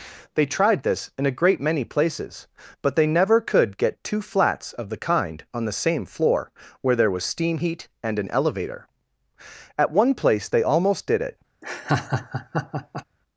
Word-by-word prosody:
They 150 -1 +3
tried 195 +4 +3
this - - -2
in 140 +1 0
a 130 -2 -2
great 180 +3 +4
many 150 -1 +1
places, 155 +4 -2 0.3
but 140 -1 0
they 155 - +5
never 185 +8 +5
could 105 - +2
get - - -1
two 210 - -2
flats 205 -1 0
of 115 -4 -8
the 110 - -5
kind 90 - -1
on 120 -1 -3
the 105 -2 -3
same 165 - 0
floor - - 0 0.3
where 130 -1 +3
there 115 -3 +4
was 90 -1 -3
steam 165 - -1
heat 170 +1 -4
and 110 -2 -3
an 100 -2 -2
elevator. - - -2 0.9
At - - +3
one 225 - +4
place 105 - +2
they - - +2
almost 190 +6 +2
did 450 +1 +1
it. - - -5
155 Hz, 165 wpm, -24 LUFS, 115-190 Hz, 0.9 s, they